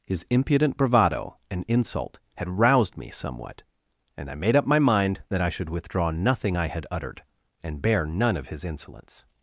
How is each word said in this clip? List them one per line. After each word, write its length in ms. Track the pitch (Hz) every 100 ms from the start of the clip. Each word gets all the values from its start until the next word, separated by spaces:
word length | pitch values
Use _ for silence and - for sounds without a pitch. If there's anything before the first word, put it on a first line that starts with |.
His 200 | - 92 -
impudent 480 | 123 135 139 147 -
bravado 600 | 131 120 90 65 50 - _
and 160 | 90 85
insult 520 | 117 117 78 60 - _
had 140 | - 87
roused 480 | 92 120 135 101 -
me 140 | 58
somewhat, 520 | - 80 60 57 - _ _ _ _ _ -
and 120 | 69
I 60 |
made 200 | 71 92
up 100 | 139
my 140 | 127 147
mind 420 | 139 104 98 95 -
that 120 | 92
I 80 | 87
should 200 | - 80
withdraw 420 | 85 - 92 82
nothing 460 | 80 104 131 104
I 120 | 87 80
had 200 | 82 -
uttered, 320 | 87 67 - _ _ _ _
and 180 | 82 76
bear 240 | 110 104
none 320 | 78 82 120 85
of 120 | 71
his 160 | 76
insolence. 600 | 87 76 - 55 - - _ _